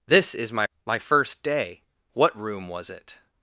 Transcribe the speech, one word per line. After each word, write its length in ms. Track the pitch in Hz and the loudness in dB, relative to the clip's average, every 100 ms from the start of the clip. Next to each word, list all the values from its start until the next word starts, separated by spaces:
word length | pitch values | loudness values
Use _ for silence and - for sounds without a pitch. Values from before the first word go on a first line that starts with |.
| - | 6
This 280 | 180 - | 4 4
is 160 | - 113 | -6 -4
my 160 | 113 104 _ | -2 -2 _
my 120 | - 113 | -6 -6
first 480 | - 147 131 - | 2 2 2 -6
day. 400 | 151 147 92 90 _ _ _ | -4 -2 -4 -10 _ _ _
What 240 | 120 160 107 | 2 2 2
room 320 | 107 101 92 | -10 -8 -10
was 200 | 87 87 | -10 -12
it?" 300 | 87 - - _ _ | -16 -18 -20 _ _